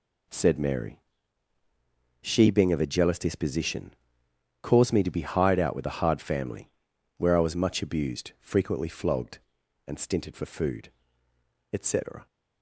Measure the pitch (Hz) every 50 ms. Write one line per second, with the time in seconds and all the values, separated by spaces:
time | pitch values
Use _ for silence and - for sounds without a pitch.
0 | _ _ _ _ _ _ - - - 87 78 76 73 69 67 62 57 55 - _
1 | _ _ _ _ _ _ _ _ _ _ _ _ _ _ _ _ _ _ _ _
2 | _ _ _ _ - - - - 110 107 98 104 95 90 85 71 78 71 - 92
3 | 87 87 85 - - 82 - _ 82 73 65 82 - - - - - 95 - _
4 | _ _ _ _ _ _ _ _ _ _ _ _ - - 123 120 123 - 120 107
5 | 90 90 - 85 71 - - 92 92 98 95 90 85 71 - 67 64 69 - -
6 | 90 82 78 71 - - 78 69 67 62 57 50 - _ _ _ _ _ _ _
7 | _ _ _ _ 87 87 87 87 82 80 82 87 90 90 - - 101 73 - 80
8 | 71 65 60 - - - _ _ _ - - 101 92 - 101 65 80 90 - -
9 | - 87 71 65 60 - - - _ _ _ _ _ _ _ _ _ - 73 -
10 | - _ 95 85 73 80 76 - 76 - - - 82 71 60 55 - - _ _
11 | _ _ _ _ _ _ _ _ _ _ _ _ _ _ - 101 - - - -
12 | - - - - - _ _ _ _ _ _ _